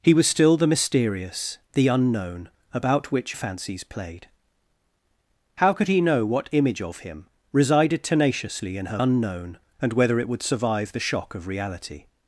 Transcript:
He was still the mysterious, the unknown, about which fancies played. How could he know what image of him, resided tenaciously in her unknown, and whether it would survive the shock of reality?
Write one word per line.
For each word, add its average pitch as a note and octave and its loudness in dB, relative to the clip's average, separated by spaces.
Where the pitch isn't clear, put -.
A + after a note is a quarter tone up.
He E3+ 6
was D#3+ 6
still D#3+ 4
the E3 2
mysterious, G#2+ -2
the C3 2
unknown, A2 -2
about C3 -2
which C3 -4
fancies F#2+ -8
played. F2 -14
How F#3+ 4
could F#3+ 0
he F#3+ 4
know D#3 2
what A#2 -2
image C#3 2
of E2+ -8
him, D#2 -14
resided D3+ 4
tenaciously B2 -2
in F#2+ -6
her G#2+ -4
unknown, G#2 0
and A#2+ -2
whether A#2 2
it A#2+ -4
would A#2+ -6
survive A2 -2
the A#2 -6
shock - -6
of F2 -10
reality? F#2+ -8